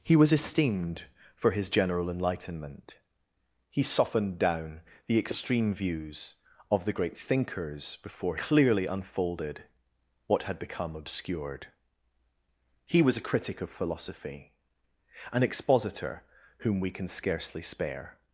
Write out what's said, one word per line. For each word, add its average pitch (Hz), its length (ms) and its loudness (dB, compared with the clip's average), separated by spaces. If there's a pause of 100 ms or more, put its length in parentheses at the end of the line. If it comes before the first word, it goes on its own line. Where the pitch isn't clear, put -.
He 165 120 6
was 151 180 8
esteemed 101 720 2 (300)
for - 160 2
his 95 180 -2
general 90 400 0
enlightenment. 87 920 -6 (680)
He 143 140 0
softened 101 560 2
down 82 420 -2 (240)
the 113 140 2
extreme 113 540 0
views 82 600 -6 (360)
of 98 140 2
the 104 80 0
great 87 220 -2
thinkers 87 840 -4
before - 360 -6
clearly 120 480 4
unfolded 87 800 -4 (600)
what - 180 2
had 90 140 -6
become 82 380 -8
obscured. 73 720 -4 (1160)
He 170 160 4
was 131 140 4
a - 120 -6
critic - 340 -2
of 87 80 -6
philosophy, 78 840 -8 (760)
an 127 120 2
expositor 107 800 0 (360)
whom 101 200 0
we 92 100 -2
can 90 180 -6
scarcely 85 540 -2
spare. 67 580 -4 (140)